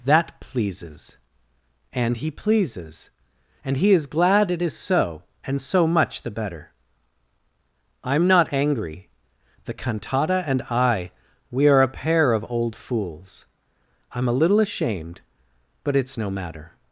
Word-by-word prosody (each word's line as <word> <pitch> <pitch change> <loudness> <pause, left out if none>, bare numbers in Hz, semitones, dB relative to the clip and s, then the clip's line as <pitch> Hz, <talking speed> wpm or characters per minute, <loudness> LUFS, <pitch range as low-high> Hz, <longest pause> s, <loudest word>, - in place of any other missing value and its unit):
That 155 +5 +3
pleases, 95 - -6 0.8
and 120 -2 0
he 155 +7 -4
pleases, 140 - -2 0.5
and 135 0 -2
he 200 +6 +4
is 165 -6 +5
glad 180 +6 +3
it 175 0 -2
is 170 -3 -2
so 85 - 0 0.2
and 140 +1 -2
so 165 +5 +3
much 165 -2 +1
the - - -6
better. 100 -8 -7 1.3
I'm 150 +7 +2
not 175 -5 +5
angry; 110 - -2 0.6
the - - -6
cantata 135 - -1
and 135 -2 0
I 120 -7 +1 0.4
we 140 +4 +3
are 135 -2 +7
a 135 - +5
pair 155 -1 +2
of 110 0 -2
old 120 -2 -2
fools; 95 -7 -6 0.7
I'm 125 0 -2
a - - +2
little 170 +11 +4
ashamed, 100 - -2 0.6
but 140 -1 -1
it's 135 0 0
no 110 -4 -3
matter." 85 -4 -8
130 Hz, 140 wpm, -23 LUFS, 105-160 Hz, 1.3 s, are